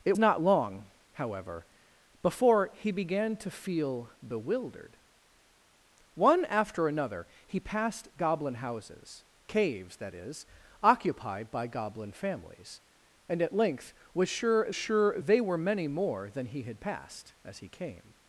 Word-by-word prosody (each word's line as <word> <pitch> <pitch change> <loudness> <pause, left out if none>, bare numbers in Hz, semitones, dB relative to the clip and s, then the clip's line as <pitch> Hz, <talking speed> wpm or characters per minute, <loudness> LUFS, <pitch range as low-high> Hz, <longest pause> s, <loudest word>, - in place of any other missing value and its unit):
It 195 - +4
not 215 -6 +6
long, 105 - +3 0.3
however, 95 -6 -7 0.6
before 205 +2 +5
he 215 - -3
began 200 +3 -1
to 200 -3 -8
feel 140 - -4 0.2
bewildered. 120 - -5 1.2
One 330 +5 +7
after 215 - +1
another 140 - -3 0.2
he 190 - -3
passed 215 +3 -3
goblin 160 -6 0
houses, 120 -4 -10 0.2
caves, 100 - -1
that 100 -2 -10
is, 90 0 -12 0.4
occupied 110 +3 +3
by 120 -1 -3
goblin 110 -3 -8
families, 195 -1 -8 0.5
and 170 -1 -1
at 170 - +1
length 195 - 0 0.2
was 185 +2 +3
sure 225 +1 +2
sure 210 -2 +3
they 220 +4 +5
were 185 -7 0
many 180 -1 0
more 140 - -3
than 125 +3 -7
he 140 -1 -8
had 115 -3 -11
passed - - -9
as - - -14
he - - -15
came. - - -12
165 Hz, 135 wpm, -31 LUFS, -, 1.2 s, One